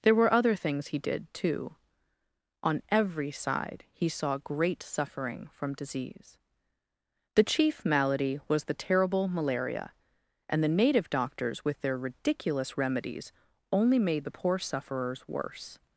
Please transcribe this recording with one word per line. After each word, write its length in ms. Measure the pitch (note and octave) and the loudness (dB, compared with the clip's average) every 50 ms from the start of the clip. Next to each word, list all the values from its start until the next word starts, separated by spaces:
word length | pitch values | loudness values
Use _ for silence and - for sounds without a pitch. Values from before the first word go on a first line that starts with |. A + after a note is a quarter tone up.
| - | 6
There 120 | A3 A3 | 6 6
were 180 | A3 A3+ - - | 8 6 6 6
other 220 | A#3 A#3+ A#3 G#3+ | 6 4 4 2
things 320 | - - D#3 C#3+ C#3+ D3 | 2 0 -2 -2 -2 -4
he 120 | - - - | -4 -6 -4
did, 320 | - - - - - - - | -2 -2 -2 -4 -6 -10 -8
too. 420 | - - F3 D3 - - - - _ _ _ _ _ _ _ _ _ _ _ _ _ _ _ _ _ - | -2 0 0 0 -2 -4 -10 -12 _ _ _ _ _ _ _ _ _ _ _ _ _ _ _ _ _ -2
On 200 | D#3+ D#3 - _ _ | -2 -2 -2 _ _
every 420 | G#3+ A3 G#3+ F#3+ E3 D#3 C#3+ D3 | 2 2 2 0 -2 -6 -6 -6
side 540 | D3 - - C3+ C3+ - - - - - - _ | -8 -6 -4 -4 -4 -4 -4 -6 -10 -14 -18 _
he 180 | _ _ E3+ E3 | _ _ -2 -2
saw 280 | - - - C#3+ C3+ | -2 -2 -2 -2 -2
great 460 | C#3 _ - D3 D3 E3 F3+ F3+ _ - | -4 _ -6 -2 0 0 0 -2 _ -10
suffering 680 | - - - C#3+ - - - C3+ A#2+ - - - - | -8 -4 -4 -4 -4 -4 -6 -6 -6 -6 -8 -14 -16
from 220 | _ - D3 C#3 C#3 | _ -6 -6 -6 -6
disease. 640 | - C#3+ C#3 - C3+ B2+ - - - - - - _ _ _ _ _ _ _ _ _ _ _ _ _ _ _ _ _ _ _ _ | -8 -10 -8 -6 -8 -8 -8 -12 -18 -20 -20 -20 _ _ _ _ _ _ _ _ _ _ _ _ _ _ _ _ _ _ _ _
The 80 | G#3+ G#3+ | 4 4
chief 420 | - - - D#4 D#4 - - - | 4 4 4 4 2 2 0 -2
malady 540 | E3 D3+ C#3 C#3 C3+ C#3 C#3 C#3 C3+ C3+ D3 - | 2 2 4 4 2 2 2 0 -2 -2 -4 -2
was 180 | - D3+ D3+ - | -2 -2 -2 0
the 80 | - D3+ | -4 -6
terrible 540 | - - - F#3 F#3 F#3+ F#3 G3 F#3+ F#3+ | -6 0 2 2 2 4 2 2 0 0
malaria, 680 | F#3+ F3+ F3 D#3 C#3+ B2+ A#2+ B2+ B2 A#2 - - - _ _ _ _ _ _ _ _ _ _ _ - | 0 -2 -2 0 0 -2 -2 -2 -4 -4 -6 -8 -10 _ _ _ _ _ _ _ _ _ _ _ -2
and 140 | - D#3 D#3 | 0 2 2
the 40 | |
native 420 | D3+ D#3+ F3+ A3+ C#4 C#4+ A3+ E3+ - | 2 4 4 4 4 4 2 0 0
doctors 540 | - C3+ B2 - _ - B2+ A#2 - - - | -2 -2 -2 -2 _ -4 -4 -4 -4 -2 -4
with 180 | D3 C#3+ _ | -4 -4 _
their 160 | - C3+ C3 | -2 -4 -2
ridiculous 800 | B2+ B2+ C3 B2 _ _ D4 D4+ - - F3 D3 C3+ C3 - - | -2 -4 -8 -8 _ _ -2 -2 0 -2 -2 -2 -2 -4 -4 -2
remedies 540 | - C3+ C3 C3 B2 - - - - - - _ _ _ _ _ _ _ _ | -2 -2 0 0 -2 -4 -6 -10 -10 -12 -14 _ _ _ _ _ _ _ _
only 280 | - G3 A3 B3 C4 B3+ | 0 2 4 4 4 4
made 260 | G#3 F3+ D#3+ D3+ C#3+ | 4 2 0 -2 -4
the 80 | C#3+ | -6
poor 280 | - - - F3+ F#3 F#3 | -12 -4 -2 -2 -2 -2
sufferers 680 | - - - C3+ - - C3+ C3 B2+ B2 B2+ - - - | -4 -4 -6 -6 -6 -6 -6 -4 -4 -4 -6 -8 -10 -8
worse. 500 | - - - - - - - - - - _ _ _ | -6 -6 -6 -6 -10 -14 -16 -16 -18 -20 _ _ _